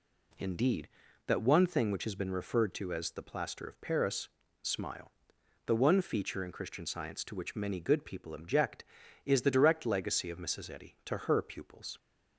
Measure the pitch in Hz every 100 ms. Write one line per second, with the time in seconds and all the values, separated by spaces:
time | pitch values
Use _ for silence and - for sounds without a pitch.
0 | _ _ _ - 95 87 127 92 - _
1 | - _ - 101 110 160 180 151 110 98
2 | 110 95 95 92 - 120 107 - 95 85
3 | 82 - - 98 85 - - - - 160
4 | 104 - - _ _ _ - - 87 -
5 | - _ _ _ _ _ - 113 139 190
6 | - 104 95 101 90 - 87 - 82 85
7 | 78 87 - 98 87 107 101 92 85 151
8 | - 95 80 78 85 139 131 - - -
9 | - - - 135 131 127 147 156 120 98
10 | 95 - 85 85 87 - 85 73 82 _
11 | - 107 - 135 - - - - - -
12 | _ _ _